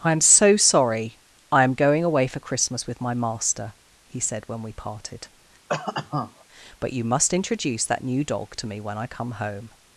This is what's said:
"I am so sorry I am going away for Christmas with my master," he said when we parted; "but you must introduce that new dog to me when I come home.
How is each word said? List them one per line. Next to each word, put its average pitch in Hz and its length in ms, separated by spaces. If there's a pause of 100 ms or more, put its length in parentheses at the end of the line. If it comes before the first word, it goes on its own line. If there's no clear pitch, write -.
"I 165 80
am 160 100
so 208 360
sorry 113 600 (320)
I 135 120
am 131 120
going 147 280
away 151 220
for 131 140
Christmas - 480
with 123 140
my 120 120
master," 113 640 (320)
he 127 120
said 110 280
when 113 160
we 110 100
parted; - 540 (1500)
"but - 120
you 123 100
must 120 300
introduce 180 540
that - 180
new 131 180
dog 104 340
to - 100
me 104 120
when 104 200
I 117 80
come 120 240
home. 104 400 (260)